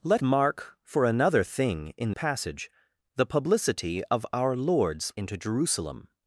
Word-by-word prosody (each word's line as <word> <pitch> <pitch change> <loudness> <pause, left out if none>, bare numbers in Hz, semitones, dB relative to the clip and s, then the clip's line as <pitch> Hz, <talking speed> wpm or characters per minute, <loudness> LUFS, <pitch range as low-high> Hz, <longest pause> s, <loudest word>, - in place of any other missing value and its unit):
Let 210 +8 +3
mark, 140 +2 +1
for 125 - +1
another 120 +4 +4
thing, 90 - -3
in 115 -3 -3
passage, 100 - -4 0.5
the 130 - +3
'publicity 140 - 0
of 120 -2 -1
our 130 +1 +1
Lord's 125 - 0
into 100 -1 -7
Jerusalem. 105 - -2
120 Hz, 135 wpm, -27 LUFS, 95-140 Hz, 0.5 s, another